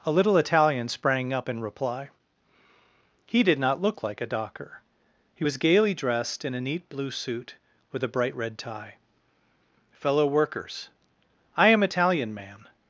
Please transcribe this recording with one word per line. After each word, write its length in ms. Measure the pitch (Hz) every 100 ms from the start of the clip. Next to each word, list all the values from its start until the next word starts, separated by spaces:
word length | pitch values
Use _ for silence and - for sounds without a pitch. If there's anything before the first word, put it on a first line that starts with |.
A 80 | -
little 240 | 160 196 190
Italian 500 | 151 160 156 131 120
sprang 440 | - 139 131 127
up 160 | 131 131
in 140 | 117
reply. 480 | 110 - 131 123 143 _ _ _ _ _ _ _ _ _ _ _ _
He 160 | 233
did 160 | 185 139
not 240 | 131 139
look 200 | 196 -
like 180 | 107 104
a 60 | -
docker. 540 | 113 107 - - - _ _ _ _ _
He 100 | _
was 140 | 151 135
gaily 380 | 160 190 214
dressed 500 | 165 131 117 117 -
in 100 | 139
a 60 | 123
neat 300 | 127 170 _
blue 200 | 139 139
suit 460 | - - 120 120 - _ _ _
with 120 | 131
a 40 | 123
bright 280 | 127 123 131
red 220 | 117 110
tie: 380 | 120 107 104 - _ _ _ _ _ _ _ _ _
"Fellow 340 | _ 143 143 147
workers 640 | 147 151 - 85 - - _ _ _ _ _ _ -
I 120 | 202
am 140 | 220
Italian 520 | 190 180 180 175 113
man! 320 | 104 101 101 110 _